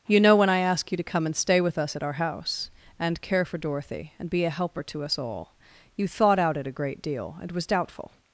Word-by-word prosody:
You 210 Hz, -1 st, +7 dB
know 210 Hz, 0 st, +10 dB
when 200 Hz, -2 st, +6 dB
I 185 Hz, 0 st, +4 dB
ask 185 Hz, -2 st, +1 dB
you 185 Hz, -, -1 dB
to 175 Hz, -, -3 dB
come 170 Hz, -1 st, -1 dB
and 160 Hz, 0 st, -3 dB
stay 180 Hz, +2 st, +4 dB
with 175 Hz, -2 st, -1 dB
us 150 Hz, -2 st, -2 dB
at 145 Hz, -, -6 dB
our 145 Hz, -, -3 dB
house, 165 Hz, +2 st, -3 dB, 0.3 s
and 170 Hz, 0 st, -2 dB
care 185 Hz, -2 st, +1 dB
for 175 Hz, -, -7 dB
Dorothy, 150 Hz, 0 st, -7 dB
and 175 Hz, -, -8 dB
be 175 Hz, 0 st, +1 dB
a -, -, +1 dB
helper 175 Hz, +1 st, -4 dB
to 150 Hz, -1 st, -8 dB
us 150 Hz, +1 st, 0 dB
all, 120 Hz, -5 st, -8 dB, 0.4 s
you 200 Hz, -1 st, -1 dB
thought 200 Hz, +1 st, +4 dB
out 160 Hz, -4 st, +2 dB
it 140 Hz, -, -6 dB
a 135 Hz, -, -6 dB
great 140 Hz, +1 st, -6 dB
deal, 145 Hz, -1 st, -6 dB
and 175 Hz, -, -10 dB
was 175 Hz, -1 st, -4 dB
doubtful. 180 Hz, -6 st, -2 dB
170 Hz, 260 wpm, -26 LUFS, 150-185 Hz, 0.4 s, know